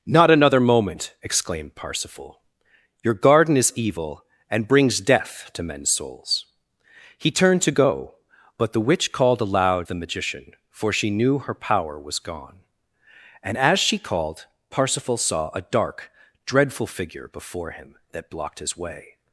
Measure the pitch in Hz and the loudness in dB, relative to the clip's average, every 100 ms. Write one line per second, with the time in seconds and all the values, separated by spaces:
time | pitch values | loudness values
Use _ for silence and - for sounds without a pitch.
0 | - 160 165 156 143 135 120 120 98 80 | 4 4 6 6 6 6 6 4 2 -6
1 | - _ - - - 82 76 - 78 - | -12 _ -4 -4 -4 -8 -8 -12 -10 -8
2 | - - 69 _ _ _ _ _ _ _ | -10 -14 -18 _ _ _ _ _ _ _
3 | 110 107 135 151 160 139 117 - 113 87 | -4 4 6 6 6 4 2 -2 -4 -4
4 | 80 71 _ _ _ 110 107 139 135 110 | -8 -10 _ _ _ -4 4 4 4 0
5 | 98 120 - - - - 85 73 71 - | 2 2 2 -16 -14 -10 -10 -6 -4 -4
6 | 69 64 - - - _ _ _ _ - | -6 -14 -6 -6 -6 _ _ _ _ -20
7 | - _ 165 - 185 180 160 143 127 69 | -20 _ -2 2 2 4 2 2 2 0
8 | - _ _ _ _ - 117 113 110 180 | -10 _ _ _ _ -4 -2 0 2 0
9 | - - 127 117 104 98 92 92 87 90 | 0 2 2 2 0 2 2 0 -4 -8
10 | 85 - - - 64 _ _ - 107 98 | -8 -8 -8 -10 -18 _ _ -6 -4 -2
11 | 110 101 123 139 - 113 - 104 80 76 | -2 0 0 0 -4 -10 -2 -2 -2 -10
12 | 73 - - 78 69 92 _ _ _ _ | -10 -10 -10 -14 -18 -20 _ _ _ _
13 | _ - - - 98 120 139 190 - 214 | _ -20 -20 -16 -10 0 2 2 0 -2
14 | - 92 78 78 - _ _ - 135 - | -4 -4 -4 -8 -20 _ _ -2 -2 -2
15 | - 117 - 85 78 92 90 117 87 - | -4 -4 -2 -4 -4 -8 -2 -2 -2 -6
16 | - _ _ _ - 135 143 - 113 - | -20 _ _ _ 0 2 2 -2 -8 -6
17 | 87 76 62 - - 90 80 - 69 _ | -10 -10 -16 -16 -12 -10 -10 -14 -20 _
18 | _ 82 - 85 76 - 76 82 85 73 | _ -14 -12 -10 -10 -8 -10 -8 -12 -12
19 | - _ _ | -20 _ _